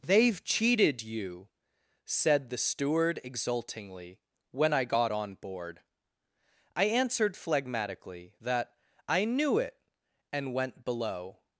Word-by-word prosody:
"They've 210 0 +5
cheated 220 - +4
you!" 100 -4 -8 0.6
said 145 -5 +3
the 125 - -5
steward 165 +7 +2
exultingly 110 -7 -5 0.3
when 155 +3 +2
I 135 - +3
got 115 -2 +2
on 105 -2 -4
board. 85 -3 -10 0.9
I 195 +4 +4
answered 225 -3 +2
phlegmatically 105 - -4
that 125 -1 -2 0.3
"I 180 +5 +3
knew 285 - +2
it," - - -2 0.5
and 140 -3 -3
went 130 -1 -3
below. 110 -7 -5
125 Hz, 115 wpm, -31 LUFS, 105-170 Hz, 0.9 s, They've